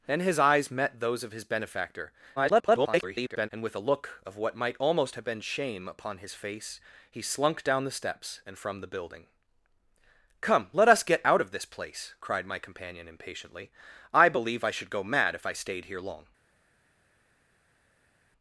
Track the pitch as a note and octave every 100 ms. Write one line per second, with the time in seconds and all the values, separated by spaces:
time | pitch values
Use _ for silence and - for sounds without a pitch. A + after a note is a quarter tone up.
0 | - D3+ F#3 D#3 C#3+ D3 C#3 B2+ C#3 A#2
1 | A#2 A#2+ A#2 A2+ G#2+ A2 G#2 G2 F2 -
2 | D#2 _ - - C#3 G#3+ - A#3 C3 B3+
3 | - G2 B2 - G#2+ G#2+ A2+ G#2 A2 C#3
4 | - - F#2+ G2+ A2 A2+ A#2+ - C#3 E3+
5 | C3 - - A2 - - C#3 G2+ F#2 -
6 | G#2+ F#2+ G2 - G#2 G#2+ - - - -
7 | _ A#2+ - - D3 D#3+ D3 C3+ C3+ -
8 | G2 - - - G2+ F#2+ G#2+ G2 F#2 F#2+
9 | E2+ E2 - _ _ _ _ _ _ _
10 | _ _ _ _ - F#3+ F#2+ D#3+ A3+ A3
11 | - E3 C3+ F3+ F#2 G2 - - E2 -
12 | - - - G2+ F#2 F#2 - F#2 F2+ F2+
13 | E2+ E2 - E2+ - F2 G2 - - -
14 | - D3 E3+ C#3+ A#2 A#2 A2 - F#2+ G#2
15 | G2 C#3 F#2+ E2+ G2 F2 - F#2 F2 F#2
16 | F#2+ D#2 D2+ _ _ _ _ _ _ _
17 | _ _ _ _ _ _ _ _ _ _
18 | _ _ _ _